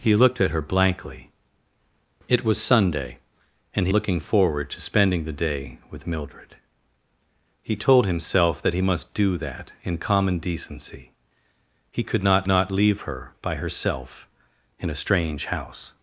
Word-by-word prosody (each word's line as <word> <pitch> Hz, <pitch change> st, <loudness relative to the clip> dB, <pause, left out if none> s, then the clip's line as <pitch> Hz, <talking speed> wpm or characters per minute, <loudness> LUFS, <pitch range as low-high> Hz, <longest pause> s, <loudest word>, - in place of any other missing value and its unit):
He 110 Hz, -4 st, +4 dB
looked 125 Hz, +2 st, +4 dB
at -, -, +4 dB
her 80 Hz, 0 st, -2 dB
blankly. 95 Hz, +3 st, -1 dB, 1.0 s
It 125 Hz, -, +3 dB
was 110 Hz, -2 st, +3 dB
Sunday, 85 Hz, -, +3 dB, 0.6 s
and -, -, +1 dB
he 95 Hz, -, +1 dB
looking 105 Hz, -4 st, +1 dB
forward 80 Hz, -5 st, +1 dB
to -, -, -7 dB
spending 95 Hz, -5 st, +2 dB
the 80 Hz, 0 st, -6 dB
day 70 Hz, -4 st, -4 dB
with -, -, -11 dB
Mildred. 80 Hz, -4 st, -8 dB, 1.1 s
He 110 Hz, -, -3 dB
told 125 Hz, +4 st, +5 dB
himself 85 Hz, -3 st, +1 dB
that -, -, +1 dB
he 90 Hz, -, 0 dB
must 95 Hz, -3 st, -1 dB
do 100 Hz, -3 st, +2 dB
that 75 Hz, -6 st, -8 dB
in 85 Hz, -2 st, -3 dB
common 95 Hz, -1 st, +1 dB
decency; 85 Hz, -1 st, -6 dB, 0.8 s
he -, -, -3 dB
could 95 Hz, -, -2 dB
not 95 Hz, 0 st, +4 dB
not 95 Hz, 0 st, +3 dB
leave 100 Hz, +1 st, +2 dB
her -, -, -9 dB
by -, -, -2 dB
herself 65 Hz, -1 st, -3 dB, 0.5 s
in -, -, -3 dB
a 75 Hz, -, -5 dB
strange 80 Hz, -4 st, 0 dB
house. -, -, -7 dB
90 Hz, 155 wpm, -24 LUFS, 80-100 Hz, 1.1 s, told